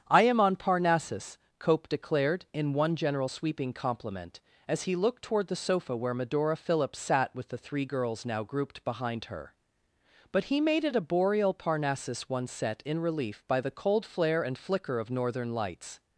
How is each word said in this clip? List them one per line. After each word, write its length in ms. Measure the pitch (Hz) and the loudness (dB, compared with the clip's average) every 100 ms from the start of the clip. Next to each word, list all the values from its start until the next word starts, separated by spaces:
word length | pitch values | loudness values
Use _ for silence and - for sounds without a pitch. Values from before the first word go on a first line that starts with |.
| _ | _
"I 160 | 160 | 6
am 160 | 233 233 | 8 6
on 160 | 196 | 4
Parnassus!" 800 | 190 - 180 175 165 - 101 - - _ _ | 4 2 4 4 4 2 -8 -8 -18 _ _
Cope 280 | - 160 - | 2 2 2
declared, 600 | 143 - 151 139 180 - | -6 0 2 2 0 -4
in 200 | 151 151 | -2 0
one 220 | 139 156 | 2 2
general 340 | 165 156 143 131 | 2 0 0 -2
sweeping 460 | - 160 147 131 | -2 -4 -2 -4
compliment, 680 | - 127 117 110 95 87 - _ _ | -2 -4 -2 -6 -8 -10 -16 _ _
as 180 | - 156 | -4 -4
he 120 | 185 | -2
looked 280 | 180 214 - | 0 0 -2
toward 260 | - 214 190 | -2 -2 -2
the 80 | 180 | -4
sofa 400 | - 185 - 120 | 0 0 0 -4
where 180 | 123 | -2
Medora 400 | 123 123 147 151 | -2 -2 0 0
Phillips 440 | 160 - 165 131 - | -2 0 0 0 -4
sat 360 | - 143 131 | 0 2 2
with 140 | 127 - | -4 -10
the 80 | 123 | -10
three 280 | - 143 | -6 -4
girls 400 | 135 135 120 113 | -2 -2 -2 -4
now 200 | 123 110 | -4 -4
grouped 400 | 107 139 139 - | -4 -4 -6 -6
behind 400 | - 113 120 117 | -8 -4 -4 -4
her. 300 | - 87 69 _ _ _ _ _ _ _ _ | -6 -10 -12 _ _ _ _ _ _ _ _
But 140 | 190 | -2
he 160 | - 285 | 0 0
made 240 | 311 311 | 2 2
it 100 | 302 | 2
a 60 | 233 | 0
boreal 520 | 160 175 190 208 196 | 0 2 2 2 0
Parnassus 760 | 185 170 156 143 135 - 120 - | 0 -2 0 0 -2 -4 -8 -4
one 180 | 127 123 | -4 -4
set 340 | - 120 107 | -4 -4 -4
in 160 | 139 160 | -4 -2
relief 420 | 165 160 113 101 - | -2 -2 -4 -6 0
by 100 | 131 | 0
the 120 | 131 | 0
cold 340 | - 202 214 | -2 2 2
flare 380 | - - 160 160 | 0 0 2 2
and 140 | 127 131 | -2 -6
flicker 440 | - 190 - 120 | -2 -4 -2 -4
of 100 | 110 | -2
northern 420 | 127 123 123 117 | -2 -2 -2 -4
lights. 460 | 117 101 82 - - _ | -2 -4 -6 -16 -18 _